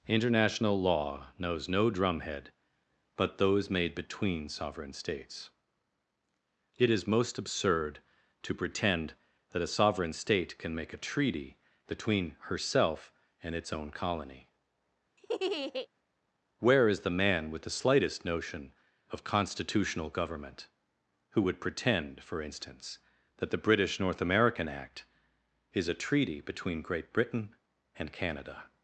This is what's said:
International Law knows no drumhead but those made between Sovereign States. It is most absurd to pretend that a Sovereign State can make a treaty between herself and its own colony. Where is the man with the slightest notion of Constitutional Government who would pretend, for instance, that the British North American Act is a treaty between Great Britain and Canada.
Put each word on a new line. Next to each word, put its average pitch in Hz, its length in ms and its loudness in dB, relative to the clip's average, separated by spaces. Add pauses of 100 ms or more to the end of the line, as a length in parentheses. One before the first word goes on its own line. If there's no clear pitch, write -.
International 110 720 4
Law 73 460 2 (100)
knows 85 320 -2
no 101 220 4
drumhead 78 600 -2 (640)
but 95 200 0
those 101 320 4
made 87 260 0
between 78 540 -4
Sovereign 73 460 -8
States. - 560 -8 (1300)
It 123 100 6
is 107 180 2
most 113 300 2
absurd 82 640 -2 (420)
to - 120 -6
pretend 85 580 0 (380)
that 90 100 -2
a 85 60 0
Sovereign 92 480 2
State 92 420 0
can 82 180 -6
make 80 200 -6
a - 80 -14
treaty 113 560 -4 (280)
between 95 540 0
herself 87 720 0 (300)
and 82 120 -6
its 82 200 -6
own 76 160 -6
colony. 73 580 -6 (2000)
Where 123 280 6
is 98 120 2
the 95 100 -2
man 90 400 2
with 80 140 -8
the - 80 -8
slightest 127 520 2
notion 80 480 -4 (400)
of - 120 -10
Constitutional 98 840 -2
Government 78 580 -6 (640)
who 110 120 4
would 92 220 2
pretend, 82 640 -2
for 82 180 -6
instance, - 560 -12 (400)
that 90 140 -4
the 90 60 -2
British 101 420 2
North 92 220 0
American 92 460 4
Act 69 380 -10 (680)
is 87 160 0
a 85 60 0
treaty 113 460 0
between 80 420 -6
Great 82 300 -6
Britain 110 420 -2 (420)
and 80 160 -6
Canada. 71 580 -8 (140)